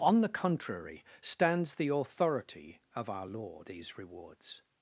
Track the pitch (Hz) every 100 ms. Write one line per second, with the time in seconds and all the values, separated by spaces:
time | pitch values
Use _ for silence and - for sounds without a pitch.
0 | 156 226 214 - 185 165 - 90 82 80
1 | - - - - 170 175 170 - 147 143
2 | 131 - 170 135 - - 73 - _ 120
3 | 110 98 95 110 101 80 87 87 82 -
4 | 92 87 85 78 - - _ _